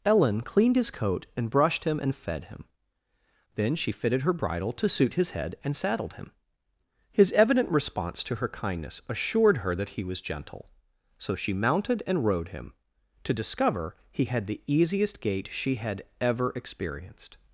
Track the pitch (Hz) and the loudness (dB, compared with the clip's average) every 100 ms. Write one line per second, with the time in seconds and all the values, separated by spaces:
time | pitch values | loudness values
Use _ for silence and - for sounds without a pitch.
0 | 202 214 131 104 - - 240 254 233 - | 4 6 4 2 2 4 4 4 0 -2
1 | 101 90 - - 117 139 156 - 160 151 | 0 0 -4 -6 0 4 4 2 -2 0
2 | 135 - - 78 - - - _ _ _ | 0 -2 -6 -6 -8 -16 -16 _ _ _
3 | _ _ _ _ _ - 107 160 - - | _ _ _ _ _ -2 0 0 -2 -2
4 | 117 127 147 175 87 85 98 - 214 - | 0 2 0 0 -2 -2 -4 0 0 2
5 | 131 - 180 - 73 - 143 143 196 226 | 2 2 -2 -2 -6 -4 -6 -4 -2 -2
6 | 92 - - _ _ _ _ _ _ _ | -4 -10 -14 _ _ _ _ _ _ _
7 | _ - 190 202 220 254 - 151 - - | _ 4 6 6 4 4 4 2 0 -4
8 | 87 - - 113 120 - 104 87 69 - | -6 -6 -6 -4 -4 -4 -4 -4 -6 -10
9 | - 110 - 226 220 147 95 87 101 - | -8 -6 -2 4 4 4 0 -2 -2 -4
10 | 90 92 - 78 - - - _ _ _ | -6 -6 -6 -8 -8 -14 -18 _ _ _
11 | _ _ - 92 - 95 117 165 202 233 | _ _ -6 -4 -2 0 2 0 0 -4
12 | - 185 110 90 85 78 58 _ _ _ | 0 0 2 0 -4 -10 -12 _ _ _
13 | _ _ - 110 107 - 262 101 82 - | _ _ -4 -2 -2 0 0 0 -6 -8
14 | _ - 117 123 98 107 - 143 165 196 | _ -4 0 0 -2 -6 0 2 2 2
15 | 208 - 110 95 - - 135 120 110 98 | -2 -2 -2 -2 -6 -4 -2 -2 -4 -6
16 | - _ 123 117 127 123 - - 87 73 | -10 _ -2 0 -2 -4 -10 -6 -6 -6
17 | 90 - - - _ | -12 -18 -20 -20 _